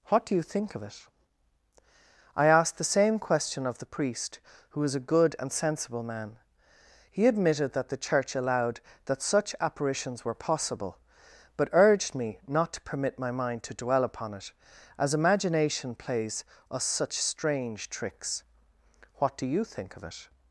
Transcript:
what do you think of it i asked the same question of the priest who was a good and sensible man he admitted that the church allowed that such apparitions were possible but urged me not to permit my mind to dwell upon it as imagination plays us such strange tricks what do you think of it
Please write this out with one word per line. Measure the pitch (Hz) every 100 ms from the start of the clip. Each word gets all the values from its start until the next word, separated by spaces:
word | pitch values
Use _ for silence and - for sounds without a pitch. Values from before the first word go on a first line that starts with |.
what | - 220
do | -
you | 185
think | 156 202 208
of | -
it | 104 - - _ _ _ _ _ _ _ _ _ _ _ _
i | -
asked | 151 160 165 -
the |
same | 165 202 214 220
question | - 156 - -
of | 127 113
the |
priest | - - 139 113 - - _ - _
who | 151
was | 147
a | 139
good | 123 160 165 -
and | 135
sensible | - 160 156 - 120
man | 117 113 107 113 _ _ _ _ _ - _
he | - 233
admitted | 214 175 147 139
that | 135 123
the | 131
church | - 147 127
allowed | 139 127 127 120 117 - - -
that | 135
such | - 202 202 -
apparitions | 160 - 139 135 135 123
were | 120
possible | 110 - 156 - 120 98 - _ _ - - _ -
but | 147
urged | 165 208 202 -
me | 139 113 104 -
not | 143 170
to | -
permit | - 143 139 -
my | 123
mind | 127 123 117
to | -
dwell | 110 120 131
upon | 123 - 110
it | 101 - _ _ - - -
as | 139
imagination | 151 165 202 196 160 151 - 127
plays | 113 - 120 110 - - - _
us | 131
such | - - 147 -
strange | - - 156 143 120 104 -
tricks | - 104 _ - - _ _ _ _ _ _ -
what | _ 135 -
do | 131
you | 165
think | 226 - 95 -
of |
it | 90 - - _ _